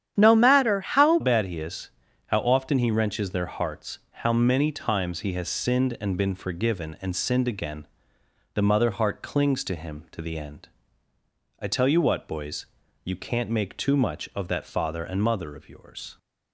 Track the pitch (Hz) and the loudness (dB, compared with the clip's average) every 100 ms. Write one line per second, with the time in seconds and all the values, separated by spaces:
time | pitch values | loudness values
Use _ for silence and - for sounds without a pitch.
0 | _ - 214 226 240 277 247 196 - - | _ 4 6 8 6 6 4 -2 0 4
1 | 294 330 127 117 95 82 80 - - _ | 4 4 4 2 2 -4 -6 -8 -14 _
2 | _ _ _ 110 120 131 - 135 120 110 | _ _ _ 0 4 2 2 2 2 2
3 | 110 - 98 90 87 - 85 76 - - | 0 -2 -2 -2 -4 -4 -6 -6 -14 -16
4 | _ - 117 117 120 131 151 147 - 101 | _ -4 0 2 4 4 0 -2 -2 -2
5 | 90 85 101 90 90 - - 127 131 127 | -2 -4 -4 -2 -4 -4 0 0 0 -2
6 | 104 92 98 92 92 85 113 98 80 78 | -2 0 0 -2 -6 -2 -2 -2 -6 -6
7 | 95 92 - 127 123 104 76 76 - _ | -6 -4 0 0 0 -2 -6 -8 -12 _
8 | _ _ _ _ _ - 104 107 120 104 | _ _ _ _ _ 0 2 4 2 2
9 | 107 - - 143 143 135 - 82 80 76 | -2 -2 -4 0 0 0 -4 -6 -6 -10
10 | - - 82 80 73 73 - _ _ _ | -10 -8 -6 -6 -8 -12 -20 _ _ _
11 | _ _ _ _ _ _ 104 - 131 165 | _ _ _ _ _ _ -6 0 2 4
12 | 139 87 - 78 73 - - _ _ _ | 2 0 -4 -6 -6 -10 -14 _ _ _
13 | - 90 - 120 104 113 101 - - 143 | -8 -6 -4 -4 -2 -2 -4 -4 0 2
14 | 107 76 - - 90 87 - 90 80 82 | 0 -2 -8 -8 -4 -4 -2 -2 -2 -4
15 | 80 95 110 110 80 73 - 82 - - | -4 -2 0 -2 -6 -10 -16 -20 -18 -16
16 | - - _ _ _ | -16 -18 _ _ _